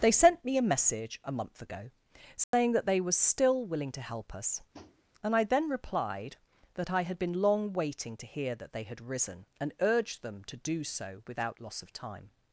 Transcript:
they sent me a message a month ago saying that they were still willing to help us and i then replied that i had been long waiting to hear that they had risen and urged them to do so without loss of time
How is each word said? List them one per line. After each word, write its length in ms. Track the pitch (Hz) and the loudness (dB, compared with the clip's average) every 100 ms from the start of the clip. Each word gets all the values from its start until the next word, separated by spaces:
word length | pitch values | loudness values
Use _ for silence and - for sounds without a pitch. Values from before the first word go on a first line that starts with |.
they 100 | 226 | 6
sent 320 | 208 349 349 | 8 8 6
me 140 | 247 262 | -2 2
a 60 | |
message 560 | 233 135 - 110 110 - | 4 4 2 0 -8 -10
a 80 | - | -6
month 300 | 131 107 - | -6 -6 -10
ago 300 | 117 92 120 _ _ - - | -10 -10 -12 _ _ -20 -18
saying 360 | - - 240 240 | -8 0 2 4
that 160 | 226 - | 2 2
they 120 | 190 | 2
were 120 | 180 | 2
still 520 | - 180 - 262 262 | 2 2 4 4 4
willing 280 | 220 156 139 | 0 -4 -4
to 100 | 131 | -6
help 320 | 117 117 - | -8 -8 -8
us 300 | 95 - - - - - _ _ _ | -8 -6 -6 -10 -20 -20 _ _ _
and 100 | 214 | 0
i 120 | 226 214 | 2 4
then 240 | 262 320 | 2 2
replied 680 | 262 - 180 110 98 117 - _ _ _ | -4 -2 -2 -2 -4 -8 -14 _ _ _
that 180 | - 175 | -6 -2
i 120 | 180 | 0
had 140 | 175 180 | 0 -2
been 220 | 175 175 | -2 2
long 320 | 202 208 208 | 4 4 0
waiting 460 | 185 151 - 120 113 | -2 -2 -4 -10 -10
to 80 | 117 | -10
hear 280 | 151 135 117 | -4 -4 -4
that 180 | 92 | -8
they 100 | 113 | -8
had 240 | 104 117 117 | -8 -10 -6
risen 380 | 131 - 90 98 _ | -4 -4 -8 -16 _
and 140 | 143 - | -6 0
urged 420 | 202 233 226 - | 2 2 0 -8
them 220 | 117 101 - | -10 -10 -12
to 100 | 123 | -8
do 260 | 160 165 | -4 -4
so 380 | 143 - 98 95 - | -4 -8 -10 -10 -10
without 360 | 120 117 - | -4 -4 -4
loss 200 | 117 - | -12 -12
of 120 | 110 | -12
time 380 | - 120 95 95 _ _ | -12 -10 -10 -16 _ _